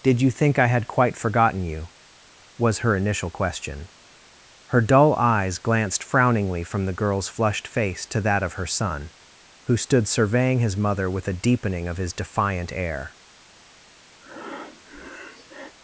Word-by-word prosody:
Did 130 -2 +4
you 135 0 +4
think 145 +2 +1
I 130 - +6
had 120 -2 +1
quite 125 -3 +2
forgotten 115 -4 +1
you?" 80 -1 -8 0.7
was 115 -4 +1
her 115 -3 +2
initial 95 -1 -2
question. - - -6 0.8
Her 125 - +3
dull 135 +6 +6
eyes 100 -7 +1
glanced 110 -2 0
frowningly 105 -10 +2
from 95 +2 -4
the 95 - -3
girl's 100 -1 -2
flushed 110 -1 -2
face 100 -6 -3
to 110 - -3
that 100 -1 +1
of 90 -3 -4
her - - -7
son, 75 +2 -3 0.6
who 120 - +3
stood 120 -1 +2
surveying 125 +5 +2
his 115 -5 0
mother 100 -2 -1
with 95 +1 -5
a 100 - -2
deepening 95 -3 -1
of 85 0 -7
his 90 -2 -5
defiant 95 -6 -3
air. 80 -7 -6
105 Hz, 150 wpm, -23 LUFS, 95-120 Hz, 0.8 s, I